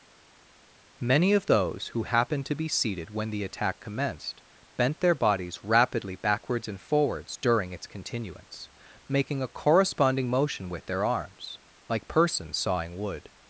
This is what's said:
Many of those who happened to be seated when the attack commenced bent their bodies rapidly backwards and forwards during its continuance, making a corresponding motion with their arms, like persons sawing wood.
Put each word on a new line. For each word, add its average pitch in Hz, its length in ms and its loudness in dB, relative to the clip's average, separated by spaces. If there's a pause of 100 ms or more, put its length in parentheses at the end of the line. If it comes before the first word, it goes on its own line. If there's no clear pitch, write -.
(1000)
Many 147 320 4
of 208 140 2
those 101 460 2
who 117 100 0
happened 123 440 0
to 143 100 -2
be 160 100 -4
seated 110 440 -2
when 107 200 -4
the 104 140 -2
attack 95 340 -2
commenced 107 640 -6 (340)
bent 127 220 0
their 175 160 4
bodies 95 480 0
rapidly 110 540 2
backwards 107 500 -2
and 98 140 -8
forwards 120 560 -2
during 110 340 0
its 90 160 -10
continuance, - 800 -10 (400)
making 139 320 0
a 131 80 -2
corresponding 139 800 2
motion 127 400 0
with 85 180 -6
their 95 180 0
arms, - 540 -4 (300)
like 113 200 -4
persons 85 500 0
sawing 87 400 -2
wood. 95 340 -6 (200)